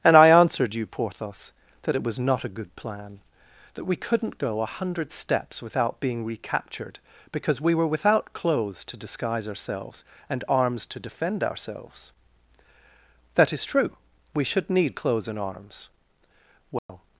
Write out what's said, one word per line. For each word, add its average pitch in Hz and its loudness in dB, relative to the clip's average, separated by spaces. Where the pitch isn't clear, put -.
"And 165 10
I 156 12
answered 160 6
you, 113 -2
Porthos, - -8
that 151 -2
it 131 -2
was 117 -2
not 127 0
a 117 -6
good 98 -12
plan; 101 -12
that - -8
we 185 0
couldn't - -2
go 110 -2
a 110 -4
hundred 170 -6
steps - -4
without 120 -2
being 120 -2
recaptured, - -6
because 143 -2
we 170 2
were 165 2
without 165 0
clothes 117 -2
to - -14
disguise 113 -4
ourselves 101 -8
and 127 -4
arms 127 0
to - -12
defend 165 -4
ourselves." - -8
"That - 6
is 143 -6
true; - 0
we 147 0
should - -2
need 180 2
clothes 113 -2
and 107 -6
arms." 98 -8
"Well 92 -8